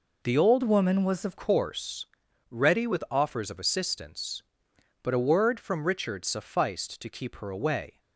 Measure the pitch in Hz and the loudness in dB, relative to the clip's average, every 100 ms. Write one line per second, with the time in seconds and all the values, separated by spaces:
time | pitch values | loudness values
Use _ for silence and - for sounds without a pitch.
0 | _ _ 123 127 196 254 240 208 185 190 | _ _ 0 4 6 6 4 4 4 4
1 | 190 185 196 - - 175 90 - - - | 2 0 -4 -6 2 2 2 -6 -10 -12
2 | - _ _ _ _ 117 143 180 233 185 | -14 _ _ _ _ 2 2 4 0 -4
3 | - 135 147 120 98 92 - 95 92 - | -2 -2 0 -2 -6 -4 -4 -2 -4 -8
4 | 76 82 - - _ _ _ _ _ _ | -10 -12 -12 -12 _ _ _ _ _ _
5 | 123 123 127 175 220 247 - 170 151 190 | -2 0 4 4 4 0 -4 -2 -2 -2
6 | - 95 - 110 - - 131 87 - - | -4 -6 -4 -6 -4 -2 0 -2 -10 -10
7 | 113 - 123 - 101 95 143 127 73 _ | -12 -8 -10 -8 -8 -4 -2 -2 -6 _
8 | _ | _